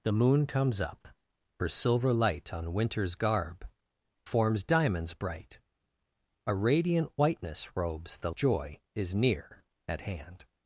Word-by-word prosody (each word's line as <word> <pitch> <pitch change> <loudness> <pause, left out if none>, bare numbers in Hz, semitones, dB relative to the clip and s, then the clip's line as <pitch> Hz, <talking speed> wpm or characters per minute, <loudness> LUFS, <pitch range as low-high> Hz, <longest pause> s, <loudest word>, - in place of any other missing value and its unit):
The 110 - +1
moon 130 +7 +5
comes 135 -7 +1
up, - - -6 0.5
her - - -1
silver 120 +2 +3
light 110 -9 +1
On 85 0 -6
winter's 105 -3 -1
garb 95 -4 -1 0.6
forms 110 -3 +2
diamonds 95 - +2
bright; 85 - -8 0.9
A 105 - +1
radiant 160 - +2
whiteness 145 - 0
robes 85 -1 -3
the 85 - -4
joy 80 - 0 0.2
is 95 -4 -3
near 110 +2 0 0.2
at - - -5
hand. 90 -2 -10
105 Hz, 130 wpm, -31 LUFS, 85-125 Hz, 0.9 s, moon